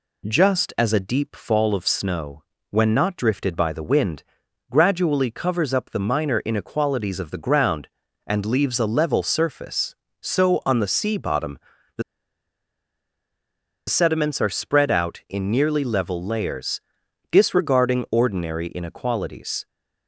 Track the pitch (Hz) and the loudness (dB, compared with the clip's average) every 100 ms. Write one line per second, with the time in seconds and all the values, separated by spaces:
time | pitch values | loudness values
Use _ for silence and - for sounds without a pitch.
0 | _ _ 110 120 196 185 - - 113 104 | _ _ -4 2 4 2 -2 0 2 2
1 | 95 131 143 - - 107 110 98 - - | 0 -2 -2 -10 0 2 4 0 -2 -2
2 | 98 87 73 71 _ _ _ 104 110 113 | -2 -2 -4 -10 _ _ _ 0 2 2
3 | 185 - 120 101 98 85 82 78 78 143 | 0 0 0 0 -4 0 -2 -2 0 0
4 | 107 76 _ _ _ _ _ 131 180 175 | 0 -4 _ _ _ _ _ 2 2 2
5 | 175 143 131 - 175 175 143 131 - 104 | 0 2 0 -2 -4 -2 0 -2 -2 -4
6 | 101 139 156 117 - 110 - 147 147 135 | 0 0 0 -2 0 -4 -4 -2 0 0
7 | 104 92 85 87 123 147 117 80 - _ | -2 -4 -6 -6 0 2 2 0 -6 _
8 | _ _ - 104 101 131 139 120 107 120 | _ _ -4 -2 0 0 0 0 0 0
9 | 160 110 - - 160 - - - - _ | 2 0 0 -2 -2 -4 -10 -6 -8 _
10 | _ _ - - 185 180 - 123 104 - | _ _ -6 2 2 2 2 0 0 -2
11 | 208 208 98 76 76 69 _ _ _ - | -2 -4 -2 -2 -2 -8 _ _ _ -10
12 | - _ _ _ _ _ _ _ _ _ | -10 _ _ _ _ _ _ _ _ _
13 | _ _ _ _ _ _ _ _ - - | _ _ _ _ _ _ _ _ -6 0
14 | 170 160 151 - 107 - - 143 143 92 | 2 2 -2 0 -2 -2 0 2 4 0
15 | 87 - _ 101 98 120 151 151 131 104 | -2 -8 _ -4 0 0 2 0 0 -2
16 | 90 87 92 113 87 67 - - _ _ | -2 -4 -2 -4 -4 -6 -8 -10 _ _
17 | _ _ _ 180 - 180 147 131 127 127 | _ _ _ 4 6 0 2 2 2 0
18 | - 117 123 95 82 82 85 - 85 - | 0 2 2 0 -2 -4 -4 -6 -8 -6
19 | 123 113 82 76 - - - _ _ _ | -4 -2 -4 -8 -10 -10 -12 _ _ _